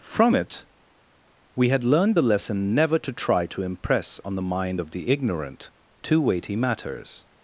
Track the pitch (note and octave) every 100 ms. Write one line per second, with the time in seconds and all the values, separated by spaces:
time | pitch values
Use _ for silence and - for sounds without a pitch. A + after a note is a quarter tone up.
0 | - - A#3 A2+ F2 - - _ _ _
1 | _ _ _ _ _ B2+ B2 C3+ A#2+ D3+
2 | G3+ F#3+ B2+ G#2 - G2+ G2 A#2+ D#3 D#3
3 | - B2 - F#2 F2 - F#2 F#2 - B2
4 | - - G2+ F#2+ F#2 F#2 F#2 F#2 D#2 F2+
5 | E2 C#3 B2+ E2+ C#2 C2 - _ _ _
6 | - D#3+ C3+ F2+ - G#2+ B2+ A2+ D#2 B1
7 | G#1+ - _ _